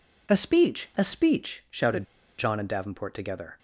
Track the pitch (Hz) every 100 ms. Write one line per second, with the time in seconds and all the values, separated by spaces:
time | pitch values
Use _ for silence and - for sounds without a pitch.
0 | _ _ - 202 - 339 311 - - -
1 | 196 - 330 - - - _ - 120 107
2 | 98 _ _ - 117 107 101 101 98 92
3 | 98 - 98 90 85 -